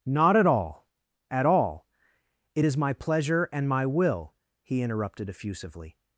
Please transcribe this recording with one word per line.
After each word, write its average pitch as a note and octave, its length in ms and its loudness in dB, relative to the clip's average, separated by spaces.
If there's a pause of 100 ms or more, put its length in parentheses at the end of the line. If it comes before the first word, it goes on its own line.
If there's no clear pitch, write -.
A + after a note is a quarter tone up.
"Not D#3+ 300 4
at A3 100 6
all, G#2 420 0 (420)
at C3 160 0
all, C3 420 2 (680)
it D3+ 100 2
is C#3+ 140 2
my C#3+ 160 0
pleasure D#3+ 600 -2
and C#3 160 -2
my C3 160 0
will," C3+ 480 -2 (300)
he B2+ 180 -4
interrupted A2 480 -4
effusively. F2 720 -12 (180)